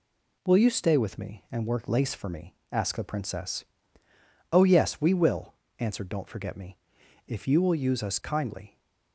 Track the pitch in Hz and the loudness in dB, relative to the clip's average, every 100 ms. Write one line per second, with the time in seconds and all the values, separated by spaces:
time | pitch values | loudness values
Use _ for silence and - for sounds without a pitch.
0 | _ _ _ _ - 185 240 - 170 147 | _ _ _ _ 4 6 6 4 2 4
1 | 107 - 104 104 _ 117 110 120 117 117 | 2 -4 -10 -12 _ -4 -2 -2 0 0
2 | 139 - 95 82 85 _ _ 113 104 - | 0 -4 -8 -8 -10 _ _ -4 -4 -6
3 | 101 104 95 90 82 - - _ _ _ | -6 -6 -6 -8 -8 -10 -12 _ _ _
4 | _ _ _ _ _ 180 190 175 101 - | _ _ _ _ _ 4 6 6 4 0
5 | 160 185 160 87 - _ _ _ 113 - | 0 2 2 0 -8 _ _ _ -4 -4
6 | 92 101 - 107 98 92 92 - _ _ | -6 -6 -8 -8 -8 -8 -14 -16 _ _
7 | _ _ _ 110 - 151 185 165 131 127 | _ _ _ -8 0 2 2 0 0 -2
8 | 104 - - 151 127 - - _ _ _ | -4 -6 -4 -4 -4 -8 -16 _ _ _
9 | _ | _